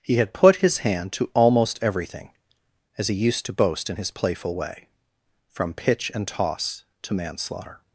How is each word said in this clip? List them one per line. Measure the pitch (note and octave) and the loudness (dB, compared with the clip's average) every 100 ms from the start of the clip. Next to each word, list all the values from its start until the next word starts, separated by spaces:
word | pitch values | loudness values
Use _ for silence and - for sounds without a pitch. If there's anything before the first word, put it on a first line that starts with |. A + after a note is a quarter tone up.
He | - | 2
had | A#2+ A2 | 2 2
put | - F#3+ F#3+ | 6 6 8
his | F3+ - | 2 2
hand | A2+ F2+ F2 | 0 -2 -4
to | - A#2+ | -6 -2
almost | A#2+ A#2 A#2+ A2+ - | 6 6 6 2 0
everything, | A2+ F#2 E2 D2 - _ _ _ _ _ _ - | -2 -2 -6 -12 -16 _ _ _ _ _ _ -6
as | G#2 | -2
he | |
used | G2 A2+ - - | 2 0 0 -6
to | |
boast | G2+ G2 D#2 - | 0 0 0 -8
in | F2 | -6
his | F#2+ | -8
playful | - F#2+ F2 F2 F2 | -4 -4 -2 -6 -6
way," | D#2 - _ _ _ _ _ _ _ | -8 -10 _ _ _ _ _ _ _
from | - E2+ | -6 -6
pitch | E2 - A#2+ - | -2 0 0 -4
and | A2 G2+ | -6 -6
toss | - F2 D2+ - - _ _ | -2 -4 -2 -8 -10 _ _
to | - | -6
manslaughter." | G2 E2+ - - - - - _ | -4 -4 -8 -10 -10 -12 -20 _